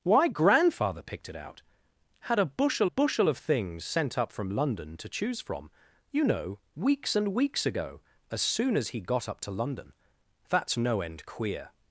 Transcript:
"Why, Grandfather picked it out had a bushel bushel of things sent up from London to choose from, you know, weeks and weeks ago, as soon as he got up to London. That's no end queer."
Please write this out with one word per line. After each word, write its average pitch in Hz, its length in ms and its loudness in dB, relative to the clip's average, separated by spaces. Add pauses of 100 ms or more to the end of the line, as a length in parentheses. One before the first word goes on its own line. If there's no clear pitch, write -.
"Why, 262 260 6
Grandfather 180 720 4
picked - 260 -10
it 82 80 -10
out 73 260 -12 (600)
had 233 180 0
a 180 60 4
bushel 226 440 2
bushel 226 440 2
of 143 120 0
things 92 440 -2
sent 147 360 -2
up 117 120 0
from 98 200 -4
London 98 460 -2
to - 120 -12
choose 240 320 -6
from, 76 300 -8 (400)
you 294 120 0
know, 101 360 0 (160)
weeks 262 400 0
and 208 180 2
weeks 269 320 0
ago, 80 360 -4 (300)
as 113 120 -4
soon 247 340 0
as 120 120 0
he 113 120 -6
got 113 260 -2
up - 140 -10
to 101 100 -8
London. 101 420 -6 (560)
That's - 280 0
no 117 240 2
end 82 240 -8
queer." 92 460 -6 (200)